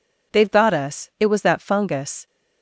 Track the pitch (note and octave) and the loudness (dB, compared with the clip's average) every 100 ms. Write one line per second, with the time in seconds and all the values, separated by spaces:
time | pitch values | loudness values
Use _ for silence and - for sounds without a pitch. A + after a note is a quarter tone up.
0 | _ _ _ G#3+ G#3+ G#3 A3 D#3+ C#3 - | _ _ _ 0 2 4 2 0 -6 -10
1 | - _ G#3+ G#3 F3+ D#3+ - G3+ G3+ C#3 | -18 _ 0 2 0 -2 -2 -2 -2 -4
2 | C#3+ - - _ _ _ | -8 -14 -18 _ _ _